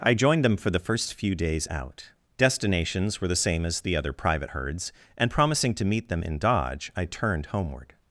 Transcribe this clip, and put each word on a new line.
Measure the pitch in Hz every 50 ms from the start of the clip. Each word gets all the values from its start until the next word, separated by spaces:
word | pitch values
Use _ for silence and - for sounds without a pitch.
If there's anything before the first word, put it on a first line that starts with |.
| -
I | 117 123
joined | 107 131 143 160 165 135
them | 117 104
for | - - 107
the | 87 90
first | - - 113 113 - - -
few | - - 101 95
days | 80 87 80 78 78 - -
out, | 82 73 65 65 - - - - _ _ _ _ _ -
destinations | 131 131 - - - 101 95 85 80 - - 95 92 107 - -
were | 98 87
the | 90
same | - - 101 82 82 82
as | 82 82 -
the | - 95 87 78
other | 71 71 71
private | - - 92 80 76 71 -
herds, | - 71 65 69 78 87 - - - - - _ _
and | - 117 117
promising | - - 147 151 156 - - 123 110
to | - 110
meet | 98 107 113 - -
them | 90 85
in | - 82 78
Dodge, | 76 78 113 123 98 67 64 67 71 - - _
I | 92 90
turned | 82 - - - 110 92 76 73
homeward. | - - 101 92 76 67 62 64 - - _ _ _